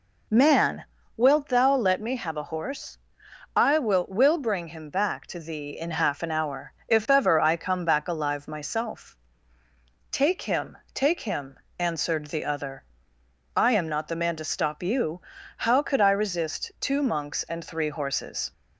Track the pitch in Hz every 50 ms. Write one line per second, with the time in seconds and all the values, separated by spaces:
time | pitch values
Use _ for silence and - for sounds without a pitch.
0 | _ _ _ _ _ _ 214 233 269 311 294 208 156 143 151 156 - _ _ _
1 | _ _ _ - 233 262 294 302 277 - 254 247 254 269 277 269 214 185 185 -
2 | 208 226 262 233 - 175 151 151 147 - 160 160 160 233 285 - - - - _
3 | _ _ _ _ - - - - - _ _ 208 233 269 285 311 262 220 196 180
4 | 175 - 190 196 262 285 330 320 262 226 202 175 170 156 151 165 156 147 139 190
5 | 208 185 139 135 - - - 175 156 160 160 151 147 143 - - 170 170 156 165
6 | 165 147 143 - 165 165 160 156 156 147 135 135 143 - _ _ _ - 220 220
7 | 214 - 277 277 233 190 165 156 156 156 170 170 - 190 185 180 175 165 156 151
8 | - - 170 156 151 143 147 143 - - 151 151 147 - - 226 240 226 - -
9 | - - _ _ _ _ _ _ _ _ _ _ _ _ _ _ _ _ _ _
10 | _ _ - - 269 320 370 - - 220 185 151 143 143 - - _ _ _ -
11 | 262 302 339 - - 226 180 147 139 135 135 - _ _ _ - 175 175 165 156
12 | - - 165 156 151 151 - 151 - 147 147 139 147 139 135 135 _ _ _ _
13 | _ _ _ _ _ _ _ _ _ _ _ 185 208 247 247 196 165 160 151 151
14 | 156 - 165 165 170 170 170 156 156 - - - 170 151 156 _ 170 175 240 269
15 | 208 156 165 180 _ - - - - - - - - 226 240 277 302 - 285 233
16 | 208 196 196 202 214 196 185 175 160 151 - - - - _ _ - - 269 285
17 | 294 240 165 151 147 147 - - - - 170 170 - - 165 160 156 151 139 147
18 | 143 139 135 - - - - - - - _ _ _ _ _